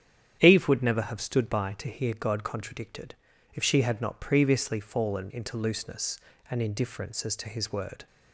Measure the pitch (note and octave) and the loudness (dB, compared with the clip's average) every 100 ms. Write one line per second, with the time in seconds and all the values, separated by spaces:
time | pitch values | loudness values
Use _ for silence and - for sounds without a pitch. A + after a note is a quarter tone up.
0 | _ _ _ _ E3 F#3+ - B2+ B2 A2 | _ _ _ _ 8 8 6 2 4 0
1 | G#2+ A2 - C3+ A2+ G#2+ G2 G2+ B2+ - | -2 -6 0 0 2 -2 -2 -6 -10 -4
2 | B2 A2 A2+ G#2+ G#2 A2+ - - A2+ - | -4 -2 -2 -2 -4 -8 -10 -10 -12 -12
3 | - - _ _ _ - - C#3+ A#2+ A2 | -14 -18 _ _ _ -4 2 4 2 0
4 | A#2 - - C#3+ C#3 C3 - A2 - A#2+ | -4 -6 2 4 4 2 0 -6 -4 -2
5 | A2 G2 F#2+ B2 G#2+ A2+ A2 A2 - - | -2 -2 -6 -10 -8 -2 -2 -2 -10 -8
6 | - - _ _ - B2 A2 G#2 B2 - | -8 -8 _ _ -8 -4 -2 -2 -4 -4
7 | G2 - A2 - G#2 A2 - G2+ F#2+ - | -8 -8 -6 -6 -8 -8 -6 -6 -6 -12
8 | - _ _ | -18 _ _